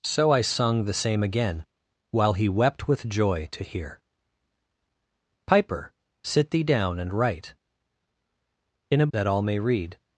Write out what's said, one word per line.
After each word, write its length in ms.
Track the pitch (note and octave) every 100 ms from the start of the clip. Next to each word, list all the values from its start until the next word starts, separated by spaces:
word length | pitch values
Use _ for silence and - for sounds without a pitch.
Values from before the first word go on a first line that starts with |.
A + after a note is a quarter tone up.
So 280 | - - D#3
I 100 | C3+
sung 440 | A2+ - A#2+ A#2
the 80 | G2+
same 300 | F#2+ A2+ G#2+
again, 420 | G#2 A2+ A2+ E2 - _ _ _ _
While 240 | A2+ G#2+
he 160 | G2 G#2
wept 380 | F#2+ C3 - -
with 200 | C#3 A#2
joy 400 | G#2 G#2 E2+ D2+
to 120 | -
hear. 380 | G2+ F#2 D#2 - _ _ _ _ _ _ _ _ _ _ _ _ _ _
'Piper, 480 | - G3+ - F2+ - _ _ _
sit 280 | - D3 D3+
thee 120 | D#3+
down 360 | D#3 B2+ F#2+ F2
and 140 | F2
write 400 | G2+ A#2+ E2 - _ _ _ _ _ _ _ _ _ _ _ _ _ _
In 120 | C#3+
a 60 | D3+
that 140 | A2 G2+
all 160 | G2
may 160 | G#2 G#2
read. 400 | A2+ A#2 E2+ - _